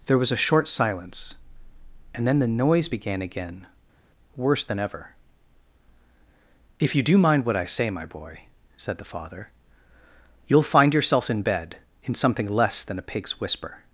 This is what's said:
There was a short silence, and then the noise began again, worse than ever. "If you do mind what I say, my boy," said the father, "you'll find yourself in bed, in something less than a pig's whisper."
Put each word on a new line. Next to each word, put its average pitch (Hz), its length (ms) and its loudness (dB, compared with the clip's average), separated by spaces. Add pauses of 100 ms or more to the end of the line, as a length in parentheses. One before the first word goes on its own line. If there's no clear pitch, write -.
There 135 120 4
was 123 140 2
a 120 60 0
short - 300 2
silence, 92 680 -2 (760)
and 117 140 -2
then 143 120 4
the 127 80 2
noise 135 420 2
began 101 340 -4
again, 92 460 -8 (680)
worse 135 280 0
than 101 160 -4
ever. - 360 -8 (1600)
"If 147 160 0
you 139 60 4
do 156 160 4
mind 156 280 4
what 113 100 0
I 90 100 -2
say, 117 240 -2
my 85 160 -8
boy," 80 400 -16 (300)
said - 220 -8
the 107 60 -16
father, 87 460 -12 (960)
"you'll 147 160 6
find 143 300 6
yourself 139 360 2
in 107 120 -2
bed, 90 380 -4 (260)
in 123 100 -4
something 113 340 0
less 104 360 2
than 92 160 -8
a - 20 -10
pig's - 380 -8
whisper." - 440 -8 (100)